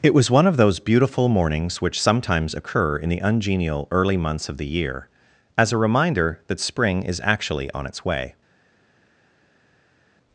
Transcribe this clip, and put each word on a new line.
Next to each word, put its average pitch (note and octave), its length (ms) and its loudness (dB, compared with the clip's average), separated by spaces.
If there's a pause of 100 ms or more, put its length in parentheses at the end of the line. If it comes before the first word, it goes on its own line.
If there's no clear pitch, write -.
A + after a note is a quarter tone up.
It D3 120 6
was B2 160 4
one D3 160 6
of F3 100 2
those G#2 220 4
beautiful B2 500 2
mornings E2+ 500 0
which F2 220 -4
sometimes F2 540 0
occur D2+ 420 -2
in D#2+ 120 -4
the F2 100 -2
ungenial F#2 720 0
early F#2 240 2
months D#2+ 320 -2
of D2 100 -10
the D2 100 -6
year, C#2+ 420 -6 (480)
as A2+ 160 2
a A#2 40 0
reminder A2 720 0
that F#2 140 -4
spring F#2+ 420 -2
is F2 220 -6
actually D#2+ 460 -2
on C#2 140 -8
its - 200 -14
way. C#2 300 -4 (2000)